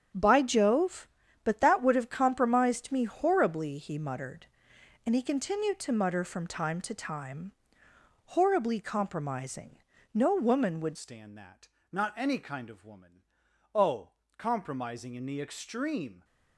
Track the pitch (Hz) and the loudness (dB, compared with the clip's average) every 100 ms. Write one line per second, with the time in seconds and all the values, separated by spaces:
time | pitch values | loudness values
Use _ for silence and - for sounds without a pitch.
0 | _ 190 208 262 254 226 202 254 359 - | _ 2 6 6 6 6 6 6 2 -4
1 | - _ _ _ - 214 294 349 254 254 | -20 _ _ _ -4 4 6 6 4 2
2 | 233 - 262 254 240 247 247 240 - 262 | 0 2 2 2 2 4 2 0 -4 -2
3 | 226 - 311 381 208 160 156 143 - 151 | -2 0 2 4 2 0 -6 -8 -8 -6
4 | 151 127 127 156 - _ _ - - _ | -6 -6 -8 -12 -20 _ _ -20 -20 _
5 | - 240 254 285 - 403 415 392 - 220 | -2 0 0 -4 -2 -2 -2 -2 -2 0
6 | 185 175 180 185 170 - 160 170 - 220 | 0 -2 -4 -8 -8 -6 -4 -4 -8 -12
7 | - 151 135 139 185 _ _ _ _ _ | -10 -10 -10 -12 -14 _ _ _ _ _
8 | _ _ _ - 370 311 226 226 - 208 | _ _ _ 2 4 2 0 -4 -4 -4
9 | 190 165 143 131 131 - - - _ _ | -4 -4 -6 -6 -8 -12 -16 -20 _ _
10 | _ 214 285 392 233 269 214 160 160 - | _ 2 2 4 2 2 2 -2 -6 -6
11 | - 113 107 104 95 104 _ _ _ 180 | -16 -16 -16 -16 -18 -20 _ _ _ -4
12 | 208 220 269 240 - 139 113 101 104 101 | -4 -2 -2 -2 -6 -10 -10 -16 -18 -20
13 | 87 87 _ _ _ _ _ 220 185 117 | -20 _ _ _ _ _ _ 4 4 2
14 | 85 _ _ - 220 233 - 131 120 120 | -8 _ _ -8 -2 -2 -4 -6 -6 -8
15 | 123 120 131 143 143 - - 233 302 277 | -10 -10 -8 -8 -8 -12 -12 -6 -4 -4
16 | 131 90 _ _ _ | -8 -14 _ _ _